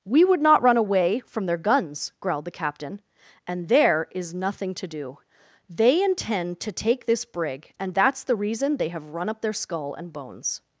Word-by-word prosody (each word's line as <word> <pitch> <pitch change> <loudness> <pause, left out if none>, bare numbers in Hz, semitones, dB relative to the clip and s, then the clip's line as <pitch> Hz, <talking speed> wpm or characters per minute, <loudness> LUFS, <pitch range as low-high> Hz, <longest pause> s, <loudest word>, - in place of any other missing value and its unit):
"We 280 - +6
would 370 -4 +3
not 310 -3 +7
run 245 -1 +7
away 200 -1 +2
from 220 -5 -6
their 170 -1 -1
guns," 170 - 0
growled 175 -5 -3
the 175 - -11
captain, 150 +4 -6 0.4
"and 180 -1 -6
there 165 - +5
is 180 -2 -7
nothing 190 +1 -4
to 185 - -8
do. 145 -4 -10 0.5
They 245 - +4
intend 200 - -1
to 215 - -4
take 235 +6 -1
this 230 -1 +1
brig, 155 -4 -7
and 190 -1 -5
that's 265 +8 +3
the 250 - +1
reason 225 +8 -1
they 160 - -1
have 165 -2 -8
run 170 +6 -5
up 220 0 -7
their 220 -1 -2
skull 165 -9 -5
and 170 +3 -11
bones. 145 -4 -6
190 Hz, 195 wpm, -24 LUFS, 170-230 Hz, 0.5 s, not